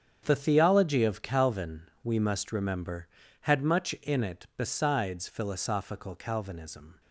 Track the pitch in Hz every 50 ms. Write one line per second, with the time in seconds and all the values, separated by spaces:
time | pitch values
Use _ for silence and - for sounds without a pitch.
0 | _ _ _ _ _ - 147 131 - 156 147 147 160 180 196 202 190 156 147 127
1 | 113 110 95 - - - 135 135 131 131 110 98 87 80 80 78 78 - _ _
2 | _ 117 117 110 107 107 101 92 - - 113 104 98 98 95 90 87 90 87 85
3 | 82 _ _ _ - - _ _ - - 147 135 135 156 165 185 185 - - -
4 | - - 147 131 110 95 85 _ - _ _ - 123 - - - 156 147 147 127
5 | 104 95 90 87 - - _ - 110 101 95 - - - 107 101 - - 104 -
6 | - 98 87 _ - 117 113 110 101 98 90 85 80 78 - 76 73 78 80 _
7 | _ _